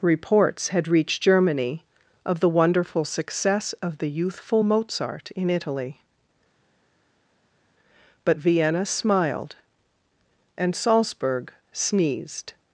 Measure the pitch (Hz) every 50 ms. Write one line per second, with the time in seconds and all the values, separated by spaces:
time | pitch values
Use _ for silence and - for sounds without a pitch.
0 | - 175 160 156 - - 214 214 185 - - - - - 190 180 165 165 170 165
1 | 156 - - - - 196 190 185 185 180 147 139 123 123 143 160 _ _ _ _
2 | _ _ _ _ _ - 180 165 - 175 160 170 165 170 175 180 175 - - 170
3 | 151 - - - 156 - - - - 196 196 208 - - - _ - 175 156 -
4 | 160 147 143 160 170 190 180 - - - 226 220 208 208 214 220 226 220 - -
5 | 135 123 131 147 _ - - 190 185 175 175 175 - 151 139 139 127 127 156 _
6 | _ _ _ _ _ _ _ _ _ _ _ _ _ _ _ _ _ _ _ _
7 | _ _ _ _ _ _ _ _ _ _ _ _ _ _ _ _ _ _ _ _
8 | _ _ _ _ _ 170 160 160 147 175 170 165 156 156 160 175 196 - - -
9 | - 220 202 190 170 147 - - - 151 - _ _ _ _ _ _ _ _ _
10 | _ _ _ _ _ _ _ _ _ _ _ - 180 180 180 - - 233 226 226
11 | 220 - - _ - 131 127 127 127 - - _ _ _ _ - - - 208 196
12 | 170 147 127 113 - - - - - - - _ _ _